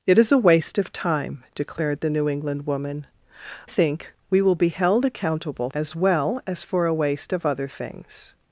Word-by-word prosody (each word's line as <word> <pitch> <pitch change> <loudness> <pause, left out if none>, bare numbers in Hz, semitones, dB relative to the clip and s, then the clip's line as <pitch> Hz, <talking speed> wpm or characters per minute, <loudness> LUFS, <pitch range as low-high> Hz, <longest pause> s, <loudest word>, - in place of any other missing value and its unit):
It 185 - +6
is 230 +2 +7
a 280 - +8
waste 170 -8 +4
of 195 -3 0
time," 150 -6 -3
declared 145 0 -3
the 160 - 0
New 150 0 0
England 145 0 -3
woman." 145 0 -4 0.6
think 155 -1 -1 0.2
we 190 0 +4
will 190 -2 +4
be 170 0 +3
held 190 +8 +2
accountable 155 - -3
as 150 +1 -4
well 185 - +1
as 180 -2 -5
for 175 -2 0
a 165 - +1
waste 145 0 -2
of 180 -2 -2
other 140 -2 -1
things." - - -12
160 Hz, 185 wpm, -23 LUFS, 145-180 Hz, 0.6 s, a